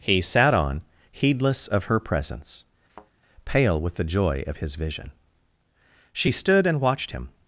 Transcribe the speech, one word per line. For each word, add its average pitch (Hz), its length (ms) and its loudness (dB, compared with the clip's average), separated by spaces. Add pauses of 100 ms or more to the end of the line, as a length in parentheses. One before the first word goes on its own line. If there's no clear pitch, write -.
He 95 180 2
sat 123 360 4
on, 71 260 0 (300)
heedless 135 560 0
of 104 180 0
her 113 140 2
presence, - 640 -6 (800)
pale 107 340 2
with 82 160 -4
the 92 80 -2
joy 82 420 0
of 73 120 -8
his 76 180 -8
vision. 73 380 -8 (1000)
She - 200 0
stood 196 340 4
and 156 140 0
watched 131 320 -2
him. 64 180 -10 (180)